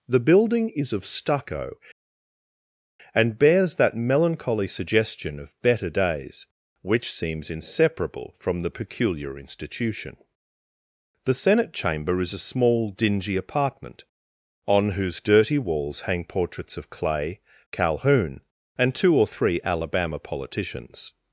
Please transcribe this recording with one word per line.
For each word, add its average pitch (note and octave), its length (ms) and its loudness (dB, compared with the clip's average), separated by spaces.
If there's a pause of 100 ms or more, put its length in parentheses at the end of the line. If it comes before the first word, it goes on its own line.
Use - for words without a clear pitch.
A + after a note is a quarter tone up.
The B2 120 4
building A3 500 4
is D3 240 -4
of G2 120 -4
stucco, D2 720 -4 (1400)
and A2+ 240 2
bears E3+ 380 4
that A2+ 200 2
melancholy B2+ 680 0
suggestion F2+ 720 -2
of - 240 -16
better A#2 260 2
days D#2+ 580 -2 (340)
which A2 300 0
seems D#2+ 400 -6
inseparable E2 880 -2
from F2 220 -4
the E2+ 100 -4
Peculiar D#2 680 -4
Institution. D2+ 800 -8 (1080)
The B2+ 100 2
senate G3+ 380 2
chamber E2 480 -2
is F2+ 120 -2
a F#2+ 120 -6
small, A#2+ 460 2
dingy G2 460 0
apartment, C3 680 -4 (600)
on G2+ 260 4
whose F#2 300 -4
dirty G#2+ 380 6
walls D2+ 420 -4
hang F2 240 -2
portraits - 520 -4
of - 140 -12
Clay, D#2 500 -2 (320)
Calhoun, E2 680 0 (360)
and B2+ 180 0
two F3 220 4
or G#2+ 100 6
three F#2 380 0
Alabama E2 540 -2
politicians. - 960 -8 (180)